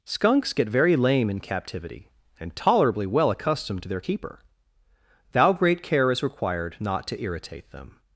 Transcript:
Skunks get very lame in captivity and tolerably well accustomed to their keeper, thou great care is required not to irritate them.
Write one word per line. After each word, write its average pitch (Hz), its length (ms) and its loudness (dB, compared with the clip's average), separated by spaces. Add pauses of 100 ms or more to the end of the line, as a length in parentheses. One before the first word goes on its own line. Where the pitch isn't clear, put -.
Skunks - 480 2
get 120 140 0
very 139 280 4
lame 127 340 2
in 98 100 -2
captivity 87 680 -8 (300)
and 85 160 -10
tolerably 135 500 2
well 123 240 2
accustomed 104 540 -4
to 90 60 -12
their 92 120 -4
keeper, - 400 -6 (960)
thou 151 200 6
great 175 300 2
care 131 280 2
is 123 120 -2
required 90 560 -4
not 101 280 -4
to 104 140 -8
irritate 82 500 -10
them. - 280 -18 (180)